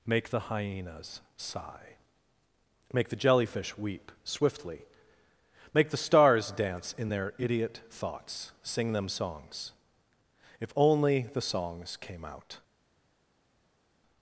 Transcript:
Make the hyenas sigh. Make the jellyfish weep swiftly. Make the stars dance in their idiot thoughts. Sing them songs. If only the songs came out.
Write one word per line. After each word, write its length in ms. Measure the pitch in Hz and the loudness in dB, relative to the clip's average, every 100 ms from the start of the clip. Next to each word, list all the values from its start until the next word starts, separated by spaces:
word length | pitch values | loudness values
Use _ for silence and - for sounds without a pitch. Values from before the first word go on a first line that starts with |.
Make 240 | - 117 - | 2 0 2
the 120 | 117 | -4
hyenas 800 | - 107 101 98 90 78 - - _ - | -2 -4 -4 -6 -8 -12 -14 -16 _ -14
sigh. 580 | - - 76 69 - - _ _ _ _ _ _ _ _ _ | -10 -10 -12 -16 -20 -20 _ _ _ _ _ _ _ _ _
Make 160 | 127 113 | -2 0
the 60 | |
jellyfish 640 | 113 135 131 113 107 87 - | 2 4 4 4 -4 -8 -6
weep 340 | 104 92 - - | -6 -6 -12 -18
swiftly. 600 | - - 143 - - - - _ _ _ _ _ _ _ - | -12 0 0 0 -12 -12 -16 _ _ _ _ _ _ _ 2
Make 160 | 151 151 | 2 4
the 80 | 139 | 0
stars 540 | - 156 147 117 104 | 6 10 10 8 2
dance 420 | 98 98 90 - - | -2 -2 -2 -8 -6
in 140 | 110 | -4
their 240 | 101 98 - | -2 -4 -4
idiot 440 | 123 120 113 - - | -2 0 -2 -6 -20
thoughts. 640 | - 90 73 - - - _ | -8 -6 -6 -12 -14 -14 _
Sing 320 | - - 117 | -8 -4 -2
them 140 | 107 95 | -2 -4
songs. 680 | - 98 78 - - - _ _ _ _ _ _ _ - - | -4 -6 -8 -14 -16 -16 _ _ _ _ _ _ _ -20 -12
If 140 | 113 - | -6 4
only 520 | 147 151 143 139 117 | 4 6 4 2 0
the 80 | 127 | -6
songs 540 | - 98 87 85 87 - | -4 -4 -4 -8 -12 -14
came 280 | - 90 | -14 -12
out. 340 | 76 71 _ - _ _ _ _ _ _ _ _ _ _ _ _ _ _ _ _ | -12 -14 _ -20 _ _ _ _ _ _ _ _ _ _ _ _ _ _ _ _